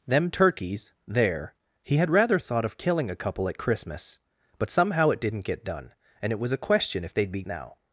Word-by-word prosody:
Them 145 +7 +3
turkeys, 105 - +2
there, - - +1 0.3
he 145 - +1
had 175 +2 +3
rather 205 +3 +6
thought 115 -7 -2
of 110 - -5
killing 165 -7 0
a - - -5
couple 95 -2 -3
at 85 - -8
Christmas, - - -4 0.4
but - - -2
somehow 175 -3 +4
it - - 0
didn't 110 -3 -3
get - - -5
done, - - -8 0.3
and 105 - -1
it 115 - -2
was 120 +2 -2
a 135 - +1
question 205 - +1
if 85 - -10
they'd 100 -3 0
be 100 +1 -5
now. 85 -10 -9
120 Hz, 210 wpm, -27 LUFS, -, 0.4 s, rather